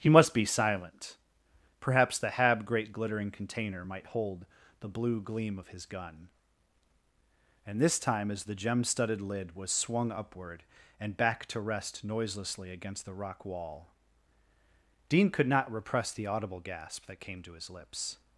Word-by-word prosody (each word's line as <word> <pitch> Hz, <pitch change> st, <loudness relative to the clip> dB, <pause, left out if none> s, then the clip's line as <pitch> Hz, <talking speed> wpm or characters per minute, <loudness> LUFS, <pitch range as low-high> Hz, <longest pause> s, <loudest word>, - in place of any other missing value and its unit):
He 155 Hz, -, +6 dB
must 160 Hz, 0 st, +12 dB
be 115 Hz, -3 st, +4 dB
silent! 100 Hz, -4 st, 0 dB, 0.6 s
Perhaps 125 Hz, -1 st, +5 dB
the -, -, 0 dB
hab 120 Hz, -3 st, +5 dB
great 110 Hz, 0 st, 0 dB
glittering 105 Hz, -1 st, -3 dB
container 100 Hz, -2 st, -6 dB
might 95 Hz, +1 st, -10 dB
hold 100 Hz, -5 st, -4 dB, 0.3 s
the -, -, -11 dB
blue 115 Hz, +2 st, -1 dB
gleam 110 Hz, -1 st, -4 dB
of 90 Hz, -, -15 dB
his 90 Hz, -1 st, -12 dB
gun. 90 Hz, -3 st, -12 dB, 1.4 s
And 105 Hz, +5 st, -5 dB
this 165 Hz, +1 st, +6 dB
time 105 Hz, -1 st, 0 dB
as 100 Hz, -1 st, -5 dB
the 105 Hz, 0 st, -6 dB
gem 120 Hz, +5 st, +1 dB
studded 110 Hz, -4 st, +1 dB
lid 100 Hz, -3 st, -7 dB
was 95 Hz, -3 st, -3 dB
swung 115 Hz, +6 st, +1 dB
upward 90 Hz, -6 st, -10 dB, 0.4 s
and 105 Hz, -1 st, -6 dB
back 115 Hz, -1 st, +2 dB
to 115 Hz, -, -5 dB
rest 105 Hz, -1 st, -4 dB
noiselessly 100 Hz, -4 st, -4 dB
against 95 Hz, +2 st, -9 dB
the 100 Hz, -, -11 dB
rock 95 Hz, 0 st, -9 dB
wall, 90 Hz, -3 st, -9 dB, 1.2 s
Dean 185 Hz, +5 st, +7 dB
could 150 Hz, -6 st, +3 dB
not 135 Hz, -4 st, +4 dB
repress 115 Hz, +2 st, -1 dB
the 105 Hz, -2 st, -6 dB
audible 100 Hz, -4 st, -4 dB
gasp 90 Hz, +1 st, -9 dB
that -, -, -14 dB
came 90 Hz, -2 st, -11 dB
to 85 Hz, -1 st, -16 dB
his 80 Hz, 0 st, -10 dB
lips. -, -, -7 dB
105 Hz, 165 wpm, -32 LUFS, 95-115 Hz, 1.4 s, must